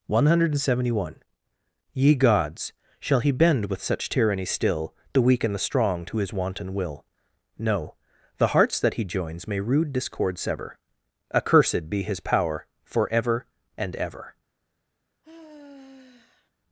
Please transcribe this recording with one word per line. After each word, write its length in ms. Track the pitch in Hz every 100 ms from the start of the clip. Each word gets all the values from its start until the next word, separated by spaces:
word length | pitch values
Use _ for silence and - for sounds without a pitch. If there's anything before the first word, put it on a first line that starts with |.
| -
One 180 | 110
hundred 340 | 147 170 170 147
seventy 440 | - 123 123 113
one 180 | 85 - _ _ _ _ _ _ _
Ye 220 | 131 139
gods! 580 | 139 127 101 76 82 - _ _ _
shall 200 | - 131
he 120 | 139
bend 360 | 127 170 139 101
with 140 | 98
such 260 | - 117 -
tyranny 360 | 139 110 98
still 480 | 92 - 107 82 78 _ _
The 80 | 131
weak 220 | 120 123
and 120 | 110
the 40 | 98
strong 460 | - 131 107 87
to 120 | 87 110
his 160 | 98
wanton 400 | 101 92 92 92
will? 320 | 98 87 73 _ _ _ _ _ -
No! 380 | 113 101 85 _ _ _ _ _
the 100 | 113
hearts 320 | 135 - -
that 160 | 117
he 80 | 113
joins 420 | 98 98 82 82 -
may 120 | 98
rude 340 | 104 143 160
discord 460 | 127 - - 98 90
sever; 400 | - 78 50 - _ _ _ _ _
Accursed 540 | - - 160 - 92 80
be 140 | 101
his 180 | 90 95
power 460 | - 110 85 78 - _
for 300 | _ 120 107
ever 320 | 117 117 117 - _ _ -
and 180 | 95
ever." 400 | 87 87 - - _ _ _ _ _ _ _ _ _ 320 330 311 302 285 277 269 262 254 247 233 _ _ _ _